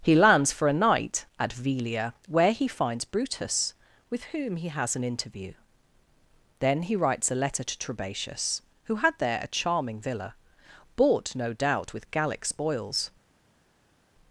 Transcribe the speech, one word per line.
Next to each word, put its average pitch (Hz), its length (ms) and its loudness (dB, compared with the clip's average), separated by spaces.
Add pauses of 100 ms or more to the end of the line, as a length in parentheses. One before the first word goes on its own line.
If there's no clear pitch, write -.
He 160 140 6
lands 165 360 6
for - 160 0
a 143 60 4
night 165 520 0 (140)
at 113 140 -2
Velia, 120 600 -2 (140)
where 170 260 4
he 254 140 -2
finds 120 380 -2
Brutus, - 680 -4 (360)
with 240 220 -4
whom 269 240 -4
he 165 140 -6
has 143 260 -2
an 127 80 -2
interview. 117 500 -6 (1040)
Then 139 240 2
he 202 120 -2
writes 156 340 2
a 127 60 0
letter 135 280 -2
to - 140 -6
Trebatius, - 840 -6 (240)
who 220 120 -2
had 320 220 4
there 117 240 0
a - 40 -10
charming 139 520 -2
villa, 107 340 -6 (600)
bought - 400 4
no 117 180 -2
doubt 123 420 -2
with - 180 -12
Gallic 151 340 -2
spoils. 117 680 -4 (1200)